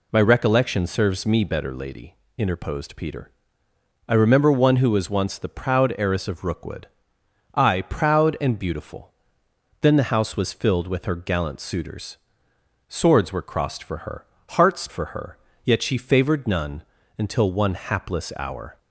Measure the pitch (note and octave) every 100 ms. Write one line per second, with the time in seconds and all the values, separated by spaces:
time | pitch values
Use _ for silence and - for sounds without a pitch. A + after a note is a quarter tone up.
0 | _ A2 G#2 A#2+ A#2 A2+ C3 G2+ F2 -
1 | G#2 F#2+ A2 A2+ F2+ D#2+ C#2+ B1+ C2+ B1
2 | - _ _ - G2 E2+ - C#2+ C#2+ -
3 | D#2+ C2+ - _ _ _ _ _ _ _
4 | - A2+ A2 C3+ D3 C3+ C3 B2+ B2+ G#2
5 | F2 G2+ G2 - - - - C3 C3 -
6 | G2+ F#2+ - F2 F#2 D#2+ - - - _
7 | _ _ _ _ _ - B2+ F#2 - -
8 | D3+ D#3 D#3 - C#3 G#2+ F#2 D2+ - -
9 | - _ _ _ _ _ _ _ D3+ D3
10 | A#2+ A2+ A2 - F#2 - A2+ F2+ F2 F2+
11 | - F2 - F2 E2 C#2 - F2+ D#2 D2
12 | - - _ _ _ _ _ _ _ -
13 | E3+ C#3 F2+ F#2 - - C#2 - - D2+
14 | - - _ _ _ - F3+ F#3 - -
15 | - - - - _ _ - A2+ - B2+
16 | - C3 C3+ D#3 B2 F2+ D2 D2 _ _
17 | _ - G#2+ - G2+ F#2 G2+ F2 - G2
18 | - E2+ - - C#2 B1+ A1 - _